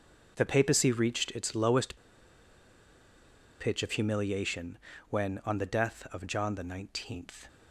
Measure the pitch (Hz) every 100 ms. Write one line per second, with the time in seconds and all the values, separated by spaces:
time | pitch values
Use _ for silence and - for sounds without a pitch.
0 | - - - - 120 135 135 147 135 117
1 | 117 120 - 113 - 110 113 127 - -
2 | - - - - - - - - - -
3 | - - - - - - 120 101 104 -
4 | 107 104 101 98 98 92 87 95 - -
5 | - 107 98 98 - 104 95 113 113 -
6 | - 90 90 107 104 98 87 92 98 -
7 | - 87 87 - - - -